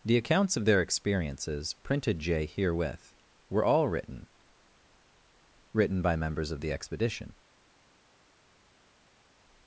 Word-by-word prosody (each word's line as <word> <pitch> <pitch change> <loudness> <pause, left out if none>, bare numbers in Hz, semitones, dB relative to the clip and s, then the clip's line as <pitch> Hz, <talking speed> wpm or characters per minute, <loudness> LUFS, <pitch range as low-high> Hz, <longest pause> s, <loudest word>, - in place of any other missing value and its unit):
The 115 +3 +4
accounts 190 - +3
of 110 - -2
their 105 -4 +7
experiences 75 -5 -2
printed 135 -8 -1
j 80 -1 -1
herewith 85 -2 -2 0.4
were - - +2
all - - +5
written - - -6 1.5
written 95 -1 +2
by 90 -1 +2
members 80 -1 -3
of 80 -3 -6
the 75 0 -3
expedition. 110 +9 -4
85 Hz, 105 wpm, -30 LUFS, 80-110 Hz, 1.5 s, their